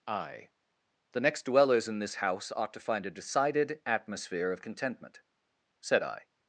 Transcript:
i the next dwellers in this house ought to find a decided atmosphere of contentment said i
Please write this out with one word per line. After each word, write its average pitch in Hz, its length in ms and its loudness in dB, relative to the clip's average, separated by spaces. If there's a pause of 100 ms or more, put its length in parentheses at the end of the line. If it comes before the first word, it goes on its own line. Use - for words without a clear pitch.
i 87 420 -6 (640)
the - 80 -2
next 147 260 0
dwellers 127 420 6
in 107 120 -4
this 101 160 -4
house 95 380 -2
ought 113 200 -4
to 113 60 -14
find 110 260 -2
a 98 60 -4
decided 147 760 0
atmosphere 95 640 -2
of 92 120 -6
contentment - 580 -8 (580)
said - 240 2
i 60 220 -8 (240)